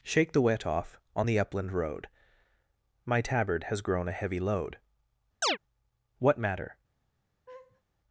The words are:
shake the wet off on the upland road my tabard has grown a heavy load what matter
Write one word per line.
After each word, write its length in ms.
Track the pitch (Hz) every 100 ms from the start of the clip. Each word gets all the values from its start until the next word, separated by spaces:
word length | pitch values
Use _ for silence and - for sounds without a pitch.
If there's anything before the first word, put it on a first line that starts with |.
shake 280 | - - 156
the 100 | 143
wet 240 | 120 110
off 340 | - 80 - - _
on 140 | -
the 140 | 113 107
upland 340 | 98 98 95
road 340 | 92 80 52 - _ _ _ _ _ _ _ _ _ -
my 160 | 120
tabard 400 | 117 127 101 85 -
has 100 | 104
grown 280 | 101 90 87
a 100 | 87
heavy 220 | 98 90
load 360 | 92 101 76 - _ _ _ _ _ _ 480 285 _ _ _ _ _ _
what 180 | 131 117
matter 400 | 107 92 - - _ _ _ _ _ _ - 508 523 523 _ _ _